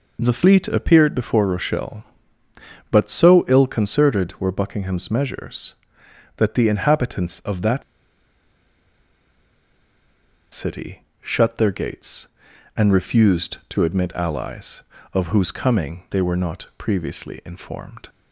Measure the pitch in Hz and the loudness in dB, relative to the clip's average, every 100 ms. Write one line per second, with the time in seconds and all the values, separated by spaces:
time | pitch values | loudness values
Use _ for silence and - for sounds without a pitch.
0 | _ - 117 120 190 196 - - - 165 | _ -2 -2 4 6 4 2 -2 4 6
1 | 151 - - 113 101 90 - 87 - 107 | 6 0 -2 0 0 -2 -4 -6 -6 -12
2 | - _ _ _ _ - - - _ 107 | -18 _ _ _ _ -20 -20 -20 _ 0
3 | - - 170 180 - 131 131 - 104 - | 2 4 6 6 6 4 4 0 -2 2
4 | 147 107 90 - 95 95 98 107 95 90 | 2 2 -2 -2 -4 -2 -4 -4 -4 -4
5 | - 113 135 - - - - _ _ _ | -2 -2 -2 -6 -6 -4 -4 _ _ _
6 | - - _ - 107 - 110 104 143 151 | -20 -20 _ -2 0 2 2 2 0 0
7 | 120 - 87 - - 92 104 135 _ _ | 0 -4 -6 -6 -8 -4 -2 -2 _ _
8 | _ _ _ _ _ _ _ _ _ _ | _ _ _ _ _ _ _ _ _ _
9 | _ _ _ _ _ _ _ _ _ _ | _ _ _ _ _ _ _ _ _ _
10 | _ _ _ _ _ - 85 - - 92 | _ _ _ _ _ -6 -6 -8 -12 -14
11 | _ _ - - 113 - 107 - 65 - | _ _ -8 0 0 2 0 0 -8 -6
12 | - - - _ _ - _ - 104 95 | -8 -8 -10 _ _ -20 _ 0 2 2
13 | - 117 107 87 - - _ - 85 92 | 2 4 4 4 -2 -12 _ -2 0 0
14 | 90 - 85 73 53 55 - - _ - | -4 -4 -4 -4 -8 -10 -10 -12 _ -20
15 | - 95 87 104 92 - 131 113 73 85 | -6 -4 0 0 0 -2 0 0 -2 -10
16 | _ 98 90 90 87 80 - _ - 95 | _ -2 -2 -2 -4 -6 -16 _ -4 -4
17 | 78 - - - - 85 - - 50 113 | -4 -8 -10 -12 -14 -16 -12 -12 -12 -18
18 | - _ _ | -20 _ _